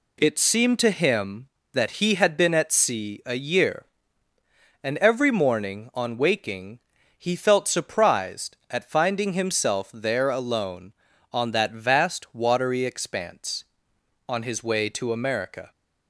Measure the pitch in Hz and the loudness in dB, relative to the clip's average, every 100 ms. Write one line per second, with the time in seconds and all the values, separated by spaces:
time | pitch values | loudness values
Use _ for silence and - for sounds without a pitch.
0 | _ _ 151 - - 226 247 247 233 180 | _ _ 0 2 2 4 2 4 2 2
1 | 160 113 98 104 127 _ _ 127 110 - | 2 2 -2 -8 -16 _ _ -2 -2 0
2 | 214 185 185 156 170 160 156 - - 117 | 0 4 2 4 2 4 2 0 0 -2
3 | 104 104 - 127 139 185 127 - _ _ | -6 -8 -6 -6 0 2 2 0 _ _
4 | _ _ _ _ _ _ _ _ 139 147 | _ _ _ _ _ _ _ _ -8 2
5 | 208 233 285 226 139 113 98 101 117 127 | 2 4 2 4 2 2 -2 -8 -10 -6
6 | 120 117 151 208 - 95 95 120 _ _ | -6 0 0 0 -6 -10 -12 -18 _ _
7 | _ _ 175 175 - 202 202 180 - - | _ _ -6 -2 4 4 4 -2 -2 2
8 | 214 110 92 101 - _ _ 123 - 151 | 4 2 -2 -10 -14 _ _ -8 -2 0
9 | 175 196 208 180 185 - 120 98 98 113 | 0 0 -2 -2 -2 -2 0 -2 -6 -6
10 | 107 120 135 127 123 113 98 90 92 _ | -2 0 0 -2 -2 -2 -4 -8 -16 _
11 | _ _ _ 123 120 110 107 113 113 139 | _ _ _ -4 -2 0 -2 -2 2 2
12 | 175 - - 117 117 123 127 127 127 - | 2 -4 -14 -2 2 2 2 0 -2 -4
13 | - 101 87 - - - - _ _ _ | -8 -6 -8 -12 -10 -10 -12 _ _ _
14 | _ _ - 120 117 113 113 110 107 - | _ _ -8 -6 -4 -6 0 0 0 -2
15 | 123 113 131 120 90 - 85 _ _ _ | -4 -2 -2 -4 -6 -12 -16 _ _ _